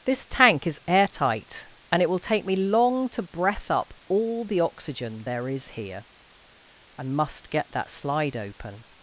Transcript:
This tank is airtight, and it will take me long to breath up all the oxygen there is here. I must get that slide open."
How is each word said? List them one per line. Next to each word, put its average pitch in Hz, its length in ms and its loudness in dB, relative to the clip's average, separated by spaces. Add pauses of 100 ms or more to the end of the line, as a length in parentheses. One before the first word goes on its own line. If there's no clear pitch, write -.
This 262 220 0
tank 220 400 4
is - 220 -2
airtight, 170 800 0 (240)
and 175 100 4
it 160 80 4
will 180 100 0
take 214 260 0
me 190 100 0
long 240 540 2
to - 120 -4
breath 180 480 -2
up 139 240 0 (140)
all 226 380 0
the 202 140 0
oxygen 117 680 -4
there 123 240 -4
is 135 200 -4
here. 95 360 -10 (920)
I 139 60 -10
must 143 480 -2
get - 220 -2
that - 180 -4
slide 143 460 0
open." 104 480 -10 (180)